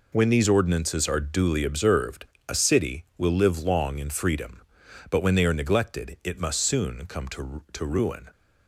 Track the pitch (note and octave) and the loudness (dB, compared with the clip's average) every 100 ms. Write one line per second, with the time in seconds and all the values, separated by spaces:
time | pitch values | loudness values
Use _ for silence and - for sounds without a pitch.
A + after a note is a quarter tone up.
0 | _ A2+ A2+ A#2+ G#2 G2+ F2 E2+ D#2+ E2 | _ 2 4 4 6 4 4 0 0 -2
1 | D2 D2+ D2 F#2 F2+ D2+ C#2+ D2+ G#2+ E2 | -2 -2 -2 0 0 0 -2 0 2 2
2 | A#1+ - - _ - - - D3 C#2+ C2+ | 0 -12 -20 _ -8 -2 2 2 2 -8
3 | - - F2 F2+ G2 E2 D#2+ F2 C#2+ C#2+ | -14 -2 0 4 2 2 0 0 0 -6
4 | C#2+ - F#2+ D#2+ - - _ _ - - | -6 -2 -2 -2 -6 -16 _ _ -20 -20
5 | - F2 F#2+ F#2 F2 D#2 D2 G#2+ - - | -2 0 2 4 2 0 2 0 0 -8
6 | - - - E2+ D#2+ - - C3+ D#2 A#1+ | -10 -10 -10 -6 -4 -2 -2 0 -2 -6
7 | D#2+ - C2+ - C2+ D2 - - D2+ F2 | -10 -10 -10 -10 -10 -12 -14 -8 -2 0
8 | G#2 - - _ _ _ | -2 -4 -18 _ _ _